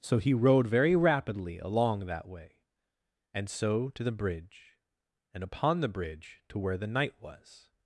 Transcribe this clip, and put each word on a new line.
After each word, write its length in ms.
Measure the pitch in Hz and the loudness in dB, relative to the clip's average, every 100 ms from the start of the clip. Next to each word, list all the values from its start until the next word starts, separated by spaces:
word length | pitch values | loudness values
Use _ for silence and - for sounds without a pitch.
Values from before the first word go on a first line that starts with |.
So 160 | - 120 | 0 2
he 160 | 131 | 2
rode 340 | 123 127 135 113 | 4 6 6 6
very 280 | 117 156 | 4 4
rapidly 640 | 180 170 143 - 101 87 85 | 4 4 2 -2 -8 -8 -8
along 460 | 90 107 117 104 | -2 2 2 0
that 220 | 90 82 90 | -4 -8 -8
way 340 | 90 82 _ _ _ _ _ _ _ _ | -16 -18 _ _ _ _ _ _ _ _
and 160 | 101 104 | -8 -6
so 400 | - 110 107 131 | -2 0 0 -2
to 140 | - | -4
the 80 | 120 | -4
bridge 680 | 107 101 82 85 - - _ _ _ _ _ _ | -2 -4 -4 -10 -20 -20 _ _ _ _ _ _
and 100 | 95 | -12
upon 360 | 95 - 147 175 | -10 0 0 2
the 80 | 135 | -2
bridge 560 | 95 82 78 - - _ | -4 -6 -8 -16 -20 _
to 100 | 107 | -4
where 180 | 95 92 | -2 -2
the 100 | 104 | -2
knight 280 | 123 143 _ | -2 -4 _
was. 500 | 78 78 - - _ _ | -18 -18 -20 -20 _ _